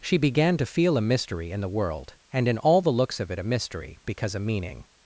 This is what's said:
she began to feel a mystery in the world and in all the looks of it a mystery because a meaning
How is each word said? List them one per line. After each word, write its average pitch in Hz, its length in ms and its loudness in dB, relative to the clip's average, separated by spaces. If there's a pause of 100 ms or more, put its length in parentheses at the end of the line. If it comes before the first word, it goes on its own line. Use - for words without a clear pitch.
she - 140 2
began 151 400 4
to 139 80 0
feel 170 320 2
a 110 40 2
mystery 101 500 0
in 101 100 -4
the 98 80 -4
world 90 460 -4 (180)
and 127 140 2
in 120 100 2
all 165 240 6
the 175 100 2
looks 123 280 0
of 90 100 -4
it 90 80 -4
a 90 60 -6
mystery 95 600 -4
because 107 300 -4
a 104 60 -4
meaning 95 460 -4 (200)